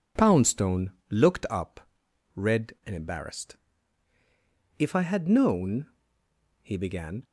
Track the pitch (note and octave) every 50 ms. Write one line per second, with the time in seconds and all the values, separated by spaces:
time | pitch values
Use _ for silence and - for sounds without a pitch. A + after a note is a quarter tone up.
0 | _ _ _ - A3 G#3+ G3 D3 A2+ - - - G2+ F#2+ F#2 F#2 F#2 F#2+ - _
1 | _ _ G#2 G#2+ C3+ F3+ F3+ - - - - F2+ E2 _ _ - - _ _ _
2 | _ _ _ _ _ _ _ G2 G2 G#2+ A2+ A2 A2+ - - _ _ A#2 G2 E2
3 | D#2+ E2+ F2 D#2+ - - - - - _ - _ _ _ _ _ _ _ _ _
4 | _ _ _ _ _ _ _ _ _ _ _ _ _ _ _ _ D3+ D3 - F#3
5 | F3+ E3 G3+ G3+ D#3+ E3+ G#3+ C4 C4+ F3+ G2+ F2+ F#2 F#2+ G#2 B2 D#3 _ _ _
6 | _ _ _ _ _ _ _ _ _ _ _ _ _ - G#2 F2+ G2 F2+ F#2+ F2+
7 | D#2+ D#2 F#2 A#2+ - _